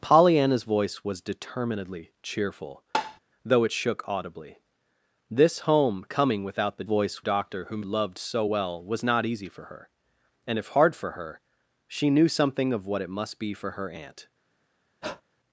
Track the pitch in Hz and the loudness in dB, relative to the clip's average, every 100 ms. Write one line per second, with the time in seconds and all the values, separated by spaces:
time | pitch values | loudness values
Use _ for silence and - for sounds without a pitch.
0 | - 151 180 160 135 127 110 104 101 - | 8 8 8 6 4 2 2 0 0 -4
1 | 101 92 - 98 - 127 120 104 92 90 | -8 -6 -8 -8 -8 -6 -4 -4 -6 -12
2 | 82 _ - - 101 - 73 69 _ - | -14 _ -8 -4 -4 -6 -14 -14 _ -2
3 | - - _ _ 113 120 113 - 120 104 | -2 -16 _ _ 4 4 4 0 -2 -4
4 | - 98 87 82 73 - _ _ _ _ | -4 -6 -6 -14 -18 -20 _ _ _ _
5 | _ _ _ 113 165 - - 151 135 95 | _ _ _ 4 4 4 2 4 4 0
6 | 92 - 139 104 98 - 104 - 101 104 | -6 0 2 0 -2 -2 -4 -4 0 2
7 | 101 - 107 101 98 98 85 110 98 107 | 2 -2 -2 -2 -2 -10 -8 -8 -4 -4
8 | 104 92 - 117 107 104 92 85 87 110 | -4 -6 -6 -2 -2 -2 -4 -8 -6 -4
9 | 120 120 113 113 92 - 78 - - _ | 0 0 0 -6 -8 -14 -18 -18 -20 _
10 | _ _ _ _ - 110 - 139 165 - | _ _ _ _ -6 -6 0 4 4 2
11 | 92 78 80 76 _ _ _ _ _ - | -8 -8 -12 -14 _ _ _ _ _ -2
12 | 147 143 165 - 143 135 131 113 95 101 | 2 6 4 4 0 0 -2 -2 -2 -4
13 | 90 101 104 - 107 98 98 98 98 82 | -4 -6 -8 -6 -8 -6 -8 -8 -10 -10
14 | 71 - - _ _ _ _ _ _ _ | -16 -20 -20 _ _ _ _ _ _ _
15 | - - _ _ _ | -12 -12 _ _ _